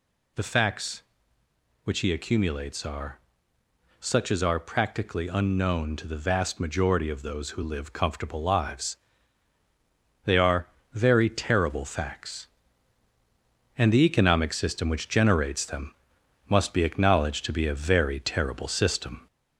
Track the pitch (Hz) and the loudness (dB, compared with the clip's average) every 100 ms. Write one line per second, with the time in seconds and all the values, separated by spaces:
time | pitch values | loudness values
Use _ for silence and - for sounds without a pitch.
0 | _ _ _ - - 123 107 - - - | _ _ _ -10 -2 0 0 -2 -12 -12
1 | _ _ _ _ _ _ _ _ - - | _ _ _ _ _ _ _ _ -6 -2
2 | 101 80 - 113 92 71 71 - - 71 | -2 -2 0 0 0 -2 -8 -8 -8 -8
3 | 71 - _ _ _ _ _ _ _ _ | -10 -14 _ _ _ _ _ _ _ _
4 | - 123 - 98 90 85 - - 104 - | -2 0 0 0 2 0 -2 -2 -2 -4
5 | 104 85 87 98 98 95 92 87 78 78 | -6 -6 -2 0 0 2 0 0 -2 -6
6 | 80 78 82 92 90 - 82 82 92 90 | -6 -4 0 0 0 -4 -4 0 2 2
7 | 78 71 73 73 73 - 80 73 76 - | 0 -6 -8 -8 -8 -8 -6 -6 -10 -4
8 | 85 - 73 76 82 95 71 67 - - | -4 -2 -8 -4 0 0 0 -8 -10 -12
9 | _ _ _ _ _ _ _ _ _ _ | _ _ _ _ _ _ _ _ _ _
10 | _ _ - 92 90 90 - _ _ 107 | _ _ 2 4 4 2 -4 _ _ 0
11 | 123 120 110 - - 110 80 69 69 - | 4 4 2 -2 0 2 2 -2 -6 -8
12 | 71 - - - - _ _ _ _ _ | -8 -10 -16 -16 -18 _ _ _ _ _
13 | _ _ _ _ _ _ _ - 113 117 | _ _ _ _ _ _ _ 2 4 6
14 | 160 139 92 82 80 - 80 - 85 78 | 4 6 6 6 2 -2 -4 -2 -2 -2
15 | - 110 110 85 69 71 - 71 73 _ | 0 4 4 4 0 -6 -8 -8 -10 _
16 | _ _ _ _ _ 101 - 90 82 - | _ _ _ _ _ 0 2 0 -2 2
17 | 98 87 76 73 - 78 78 71 76 90 | 4 4 2 -4 -6 -4 -2 -4 2 2
18 | 71 69 - - 69 64 - - 98 - | 2 -4 -4 -2 -2 -4 -8 0 0 0
19 | - - _ _ _ | -8 -14 _ _ _